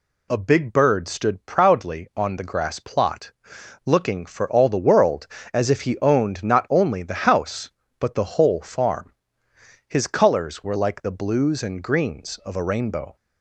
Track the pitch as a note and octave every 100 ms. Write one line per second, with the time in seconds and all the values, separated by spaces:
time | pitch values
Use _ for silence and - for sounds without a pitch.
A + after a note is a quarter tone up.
0 | _ _ _ A#2+ G2 D#3+ C3+ C#3 C#3 G2+
1 | F2 - A2+ G2 - - F#3+ D3+ F2+ D#2+
2 | F2+ - G2+ F#2+ F2+ F2+ D#2 - - -
3 | F#2+ D#2+ - _ _ - - - - E3+
4 | E3+ F#2 E2+ - G#2 A#2+ C3 G2+ G#2 G#3
5 | F2+ D2 - - - A#2+ B2 C3+ B2+ A#2
6 | C#3 C#3+ G#2+ F2+ G#2 A#2+ - D#3 F#3+ F#2+
7 | F2 F2+ - E3 - - - _ _ _
8 | B2+ - G2 - D3+ E2+ - - B2 D#2
9 | - _ _ _ _ _ - _ _ C#3+
10 | - - G#3+ A2 E2 - G2 G#2 G2+ -
11 | G2+ F#2 G2+ A#2 D3 D3 G#2 F#2 F2 D3+
12 | C3+ C#2 - - - F#2 F2 G#2+ A#2+ E2+
13 | - _ _ _